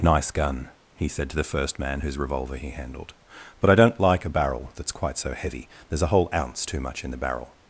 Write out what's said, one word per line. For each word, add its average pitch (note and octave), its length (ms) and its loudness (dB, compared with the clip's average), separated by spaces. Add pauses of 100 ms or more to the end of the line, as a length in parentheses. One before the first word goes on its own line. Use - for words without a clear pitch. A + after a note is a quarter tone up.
"Nice D#2 280 4
gun," C2+ 380 -4 (260)
he D#2 120 -4
said D2 220 -4
to C#2 80 -8
the D#2 80 0
first C#2 340 -4
man C#2 240 -4
whose C#2+ 180 -4
revolver C#2 380 -4
he C2 140 -10
handled, B1+ 440 -12 (460)
"but F#2+ 100 6
I G2 40 10
don't A2+ 260 8
like F2+ 240 4
a E2 60 -6
barrel C#2 460 -2
that's - 160 -6
quite - 260 -6
so C2 160 -6
heavy. C2 340 -8 (200)
There's D#2 160 0
a E2 40 0
whole F2+ 240 4
ounce D2 360 -4
too C#2 160 -6
much B1+ 240 -8
in C2 60 -6
the B1+ 60 -8
barrel." B1 380 -6 (140)